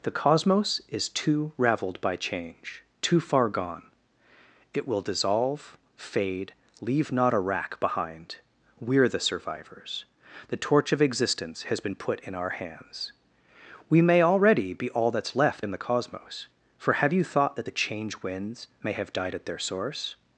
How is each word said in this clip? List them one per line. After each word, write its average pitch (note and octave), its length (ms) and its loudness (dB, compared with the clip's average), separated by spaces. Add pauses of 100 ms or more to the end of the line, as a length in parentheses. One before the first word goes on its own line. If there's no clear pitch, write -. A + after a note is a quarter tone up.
The - 80 -2
cosmos F#3+ 760 2
is - 200 -4
too D3+ 480 -2
raveled G#2+ 440 0
by F#2 140 0
change, - 680 -8 (200)
too F3 160 4
far B2+ 300 2
gone. F2+ 340 -6 (920)
It C#3+ 140 -4
will A2 140 0
dissolve, A2 760 -2 (180)
fade, F#2+ 580 -4 (260)
'leave C3+ 320 -2
not B2 240 4
a G#2+ 40 4
rack F#2 400 -2
behind.' E2+ 580 -4 (420)
We're B2+ 300 4
the F#2+ 100 -2
survivors. - 880 -8 (420)
The B2 100 -4
torch - 340 2
of D3 120 4
existence F2+ 600 -2
has - 160 -2
been - 140 -6
put - 280 -4
in G2 120 -12
our F2+ 160 -4
hands. - 640 -10 (760)
"We D#3+ 120 8
may F3 220 6
already F#3 500 4
be B2 160 -6
all A#2 220 0
that's A2 240 -4
left B2+ 320 2
in G#2 80 -4
the F#2+ 120 -8
cosmos, - 640 -6 (300)
for - 180 2
have D3 180 2
you F#3 100 2
thought C#3 320 2
that - 120 -6
the - 140 -6
Change G#2+ 460 -4
Winds G2 420 -6 (160)
may G#2+ 120 -2
have G2+ 180 -6
died F#2 240 -4
at - 100 -10
their E2+ 140 -6
source? G#2 560 -6 (220)